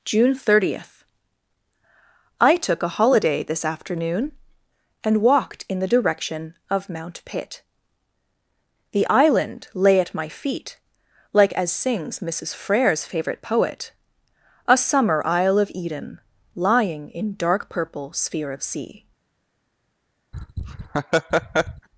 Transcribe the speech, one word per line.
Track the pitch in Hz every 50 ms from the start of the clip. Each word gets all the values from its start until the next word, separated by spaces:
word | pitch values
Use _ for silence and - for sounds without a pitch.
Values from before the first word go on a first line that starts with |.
| _
June | - - 214 233 262 269
thirtieth. | 269 - - 208 208 202 165 131 - - - _ _ _ _ _ _ _ _ _ _ _ _ _ _ _ _ _ _ _ _ _ _ _ _ _ _ _ _ _ _
I | - 269 339
took | 349 - - 170 -
a | - 170 -
holiday | - 180 254 269 214 175 160 143 151 -
this | - 165 - -
afternoon, | 160 160 - - - 175 165 165 165 170 196 262 311 - - - _ _ _ _ _ _ _ _ _ _ _ -
and | 220 220 214
walked | 202 240 277 269 - - - - - -
in | 190
the | 185 185 180 226
direction | 247 214 170 160 - - - 165 156 160 160 - _ _ _
of | 196 190 - -
Mount | 165 160 160 170 170 - _
Pitt. | - - 175 - _ - - _ _ _ _ _ _ _ _ _ _ _ _ _ _ _ _ _ _ _ _ _ _ _ _ _ _ -
The | 202 -
island | - 196 233 294 320 254 190 151 123 107 - - - _
lay | 180 190 196 196 190
at | 175 - -
my | 165 156
feet | 156 - - - 277 254 - _ - - _ _ _ _ _ _ _ _ _ _ _ -
like | 208 202 196
as | - - 185 170
sings | - - - 254 247 185 156 247 - -
Missus | 185 165 160 - - - -
Frere's | - - - 196 180 262 208 160 - -
favourite | - - 160 156 143 - _
poet | - - 220 233 180 - - _ - - _ _ _ _ _ _ _ _ _ _ _ _ _ _ _
"a | - - -
summer | - - - 277 240 196 160 151 -
isle | 156 175 175 185 190 196 208
of | 208 196 -
Eden | 185 170 170 160 143 139 - - - _ _ _ _ _ _ _
lying | - 180 190 226 247 220 185 156 151 147 -
in | - 170 220 214 202
dark | - 180 170 180 202 - _
purple | - 185 165 - - 147 143 143 -
sphere | - - - - 160 151 143 135
of | 139
sea". | - - - 156 120 - - - _ _ _ _ _ _ _ _ _ _ _ _ _ _ _ _ _ _ _ _ _ _ _ _ _ _ - - - - - - - - - - - - - 151 - _ - 160 - - - 165 - - - 160 156 - - - _ _ _